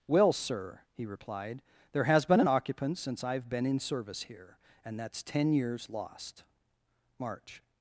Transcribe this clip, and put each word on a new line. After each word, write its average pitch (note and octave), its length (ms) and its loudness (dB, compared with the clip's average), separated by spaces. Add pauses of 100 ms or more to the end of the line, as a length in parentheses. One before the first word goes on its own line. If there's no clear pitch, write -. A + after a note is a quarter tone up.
"Well, F3 260 8
sir," F#2+ 480 -6 (120)
he B2 120 -6
replied, G#2 560 -8 (300)
"there C#3 140 0
has D#3 200 6
been F3+ 140 6
an E3+ 100 4
occupant C3+ 500 0
since - 260 -6
I've B2+ 260 -4
been B2 160 -2
in C3+ 140 0
service A2 440 -6
here, F#2 340 -18 (280)
and A2 140 -8
that's A2+ 240 -10
ten D3+ 300 2
years A#2+ 360 0
lost - 560 -10 (760)
March. - 440 -8 (180)